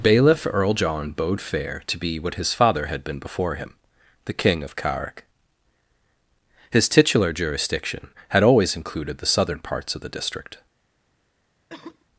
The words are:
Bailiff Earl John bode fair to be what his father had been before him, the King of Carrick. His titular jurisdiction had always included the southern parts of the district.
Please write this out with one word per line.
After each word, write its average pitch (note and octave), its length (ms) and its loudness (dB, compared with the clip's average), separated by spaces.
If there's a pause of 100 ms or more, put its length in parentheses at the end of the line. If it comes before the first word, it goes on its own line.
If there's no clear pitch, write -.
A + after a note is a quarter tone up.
Bailiff B2+ 480 6
Earl G2 240 0
John D#2 380 -2
bode E2 300 -2
fair D2+ 440 -6
to - 120 -6
be E2+ 200 -4
what E2+ 180 -6
his - 180 -4
father E2+ 340 2
had C#2+ 160 -6
been C#2+ 160 -8
before E2+ 360 -4
him, - 200 -12 (500)
the - 80 -6
King E2+ 300 0
of C#2 120 -14
Carrick. - 500 -6 (1500)
His A2+ 180 4
titular A2+ 440 4
jurisdiction - 760 -6 (220)
had G2 140 6
always A2 320 6
included D2+ 440 -8
the - 80 -4
southern - 320 0
parts - 340 -8
of - 80 -8
the - 80 -12
district. - 520 -12 (1600)